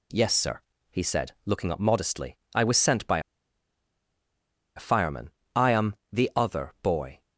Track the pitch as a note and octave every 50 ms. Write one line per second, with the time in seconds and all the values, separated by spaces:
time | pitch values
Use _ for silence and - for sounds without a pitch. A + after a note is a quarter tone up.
0 | _ _ - G#2 A#2 A2 - - - - A#1 - _ _ _ _ _ _ _ F#2
1 | F2 - - D#2+ C2 - - _ _ G2+ G2+ - - F2 E2 - G#2 A2 A2+ A2
2 | F2+ - - - C2+ B1 - _ _ _ - A2 A#2 A2 B2 - - E3 C3+ G#2+
3 | - - F#2+ D#2+ - _ _ _ _ _ _ _ _ _ _ _ _ _ _ _
4 | _ _ _ _ _ _ _ _ _ _ _ _ _ _ _ - - - A#2+ A2
5 | F2+ D#2+ C#2+ A#1+ B1 D2+ _ _ _ _ _ B2 B2+ B2+ A#2 A2 G#2+ G#2+ G#2 _
6 | _ _ - A2+ B2+ - _ B2 A#2+ G#2+ - D2+ C2+ - _ _ - G2 E2+ D#2
7 | C2+ C2 C#2 _ _ _ _